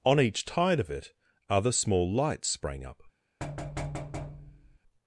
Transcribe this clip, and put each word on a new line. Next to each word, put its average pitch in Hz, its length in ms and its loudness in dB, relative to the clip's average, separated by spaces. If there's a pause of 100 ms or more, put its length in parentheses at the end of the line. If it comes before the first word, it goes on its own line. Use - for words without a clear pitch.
On 131 160 6
each 120 260 2
tide 175 340 2
of 87 100 -2
it 69 240 -8 (360)
other 101 220 4
small 92 400 2
lights 127 360 -2
sprang 69 380 -6
up. - 180 -14 (2000)